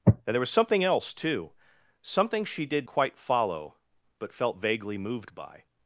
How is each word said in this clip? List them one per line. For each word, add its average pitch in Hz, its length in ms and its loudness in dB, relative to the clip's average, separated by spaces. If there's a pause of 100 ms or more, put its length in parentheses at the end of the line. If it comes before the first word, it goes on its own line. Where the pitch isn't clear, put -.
And - 280 4
there 120 60 2
was 127 100 -2
something 226 340 4
else 180 300 0
too 113 380 -4 (520)
something 214 400 0
she 160 220 -6
did 143 240 -2
quite - 320 -2
follow 90 580 0 (440)
but - 140 -8
felt 113 280 -2
vaguely 107 360 -2
moved 104 360 -6
by. 73 300 -16 (220)